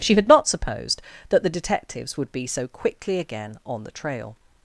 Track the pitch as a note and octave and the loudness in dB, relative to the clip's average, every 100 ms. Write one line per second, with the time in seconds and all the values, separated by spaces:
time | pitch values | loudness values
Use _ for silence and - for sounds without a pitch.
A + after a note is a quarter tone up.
0 | - G#3+ G#3 D4+ - - - A2 - - | 4 4 8 8 8 -4 -4 -6 -4 -6
1 | - - - F#3 F3+ F3 - G#3 - B2 | -6 -20 2 2 2 -2 -4 -4 -4 -12
2 | B2 - C3 C3 B2+ - B2+ - - - | -10 -6 -6 -6 -6 -6 -8 -4 -4 -4
3 | - F#3 D#3+ A2 G#2+ A2 - A2+ G#2+ - | -4 -4 -4 -10 -10 -14 -10 -10 -10 -10
4 | D3+ B2+ A2 A2 _ _ | -8 -8 -10 -16 _ _